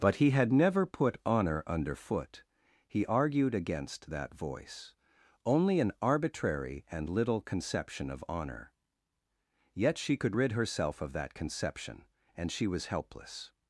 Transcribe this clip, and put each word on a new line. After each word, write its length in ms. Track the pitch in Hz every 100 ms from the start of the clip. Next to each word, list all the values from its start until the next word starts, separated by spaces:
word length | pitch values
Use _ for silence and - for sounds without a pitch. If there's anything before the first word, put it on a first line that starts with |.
But 140 | 101
he 160 | - 147
had 200 | 135 120
never 360 | 131 180 190 185
put 340 | - 131 - -
honor 360 | 113 92 78 -
underfoot, 760 | 82 73 69 - 95 65 - _ _ _ _ _
he 180 | 104
argued 480 | - 117 151 143 135
against 580 | 110 82 80 67 - -
that 240 | 76 69
voice; 600 | - 78 65 - - - _ _ _ _ _
only 380 | 117 147 190 185
an 100 | 107 -
arbitrary 840 | 117 147 156 - 101 73 65 69 _
and 200 | 82 78
little 320 | 95 117 110
conception 680 | - 95 - 90 78 - 69
of 140 | 69 -
honor.... 440 | 82 73 57 55 _ _ _ _ _ _ _ _ _ _
Yet 240 | - 123 -
she 180 | - 143
could 220 | 120
rid 160 | 104 131
herself 500 | 113 113 - 76 -
of 120 | 73
that 200 | 76 69
conception... 720 | - 76 - 76 - - 52 - _ _
and 160 | - 85
she 160 | - 107
was 200 | 90 -
helpless. 680 | 85 - - - - - _